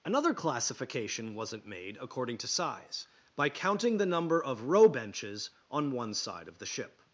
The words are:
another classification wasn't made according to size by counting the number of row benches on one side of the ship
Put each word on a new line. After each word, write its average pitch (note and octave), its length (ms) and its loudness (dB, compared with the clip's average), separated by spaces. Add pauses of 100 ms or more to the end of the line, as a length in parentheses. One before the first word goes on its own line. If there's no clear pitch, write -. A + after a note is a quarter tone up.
another C#4+ 300 2
classification A#2+ 1000 -4
wasn't G#2+ 320 -8
made F#2+ 340 -10
according B2 380 -6
to - 80 -8
size - 580 -6 (300)
by D3 140 2
counting G#3 500 2
the G3+ 80 4
number E3+ 360 2
of B2 220 -4
row G3+ 240 10
benches G#2+ 600 -2 (200)
on D3 220 0
one A#2 220 -4
side F2 340 -6
of E2 100 -18
the G2 80 -12
ship - 360 -8 (120)